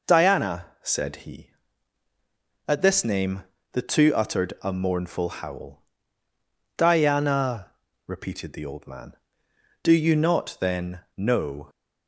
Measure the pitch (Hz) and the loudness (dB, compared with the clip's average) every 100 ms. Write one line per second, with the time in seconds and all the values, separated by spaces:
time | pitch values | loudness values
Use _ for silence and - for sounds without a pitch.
0 | - 165 180 190 101 87 - _ - - | 4 4 6 2 0 -4 -8 _ -6 -4
1 | 71 71 - 67 - _ _ _ _ _ | -4 -6 -14 -14 -16 _ _ _ _ _
2 | _ _ _ _ _ _ - 147 190 185 | _ _ _ _ _ _ -4 2 4 2
3 | 117 98 95 95 - _ _ 123 - - | 0 0 0 -4 -10 _ _ -6 -2 4
4 | 151 120 107 101 92 - 101 92 92 90 | 4 4 0 0 -2 -4 -4 -2 0 -2
5 | 90 - 87 - 78 69 69 69 _ _ | -4 -4 -4 -4 -10 -10 -14 -18 _ _
6 | _ _ _ _ _ _ _ - 165 165 | _ _ _ _ _ _ _ 0 2 4
7 | 147 143 147 139 131 113 92 _ _ _ | 4 2 2 0 0 -4 -10 _ _ _
8 | - 92 - 90 82 76 73 73 - 65 | -12 -8 -8 -8 -10 -8 -8 -10 -12 -14
9 | 60 - _ _ _ _ _ _ 170 165 | -14 -20 _ _ _ _ _ _ 4 4
10 | 160 156 160 170 - - 92 90 90 90 | 4 2 4 2 -2 -4 -2 -2 -4 -10
11 | _ - 104 117 76 71 71 _ _ _ | _ -4 0 0 0 -8 -14 _ _ _